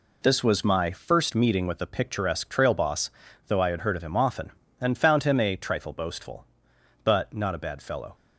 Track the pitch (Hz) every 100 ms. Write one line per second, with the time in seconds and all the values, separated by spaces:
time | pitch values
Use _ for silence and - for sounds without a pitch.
0 | _ _ 131 131 120 101 104 92 87 90
1 | - 170 - 113 120 95 90 85 90 -
2 | 127 - 92 80 - - 131 87 76 78
3 | - _ - - _ 98 90 87 110 87
4 | 80 95 131 - - _ _ _ 127 123
5 | 160 151 147 135 104 95 - 80 78 71
6 | 82 - - 53 - _ _ _ _ _
7 | - 101 - 107 101 85 80 71 - 71
8 | 55 - _